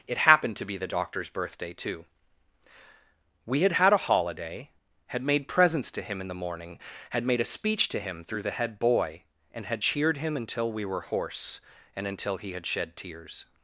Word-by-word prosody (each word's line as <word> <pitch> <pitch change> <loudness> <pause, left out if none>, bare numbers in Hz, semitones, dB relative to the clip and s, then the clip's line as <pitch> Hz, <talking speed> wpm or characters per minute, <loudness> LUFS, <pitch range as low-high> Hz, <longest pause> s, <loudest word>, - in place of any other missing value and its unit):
It 125 - -3
happened 155 -9 +8
to - - -3
be 100 -1 -5
the 95 0 -5
Doctor's - - -3
birthday, 85 - -6
too. - - -6 1.4
We 135 +6 0
had 195 -1 +5
had 190 +3 +7
a - - +8
holiday, 85 - -1 0.4
had 125 0 -4
made 145 0 +2
presents 170 -7 +4
to - - -5
him 100 -4 -6
in 95 - -7
the 90 - -6
morning, 85 -1 -8 0.3
had 120 0 -1
made 125 -2 +2
a - - +1
speech 215 0 +2
to - - -2
him 95 -4 -7
through 105 +4 -6
the 105 - -2
head 115 -3 -3
boy, 90 -9 +1 0.3
and - - -9
had - - -4
cheered 150 0 +2
him 155 0 -2
until 115 0 -2
we 110 -2 -5
were 95 -1 -4
hoarse, - - -2 0.4
and 100 +1 -5
until 100 0 -1
he 100 -1 -9
had 90 -1 -8
shed 80 - -2
tears. 80 -3 -9
110 Hz, 200 wpm, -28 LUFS, 90-140 Hz, 1.4 s, happened